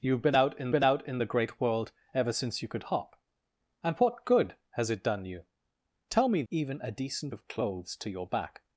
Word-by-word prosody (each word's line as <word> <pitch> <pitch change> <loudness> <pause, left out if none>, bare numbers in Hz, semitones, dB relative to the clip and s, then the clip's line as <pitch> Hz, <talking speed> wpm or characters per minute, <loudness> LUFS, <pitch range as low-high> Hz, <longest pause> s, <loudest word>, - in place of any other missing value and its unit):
You've 130 -1 +1
been 150 -3 +5
out 135 +2 +5
in 125 -3 -3
been 150 -3 +4
out 135 +3 +5
in 130 -3 -4
the 120 - +1
Great 115 +1 0
World 115 -3 +1 0.2
ever 125 -2 +2
since 120 -2 -2
you - - -5
could - - -6
hop, - - -4 0.6
and 165 -1 0
what 240 -1 +3
good 245 0 +4 0.2
has 115 -1 -1
it 110 -4 -2
done 100 -5 -1
you? 90 -2 -10 0.6
Tell 245 +3 +4
me 185 -8 +3
even 150 -3 -3
a - - -4
decent 140 0 -5
of 110 -1 -12
clothes 90 -2 -4
to 105 - -6
your 90 -2 -6
back." - - -4
130 Hz, 220 wpm, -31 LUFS, 110-145 Hz, 0.6 s, been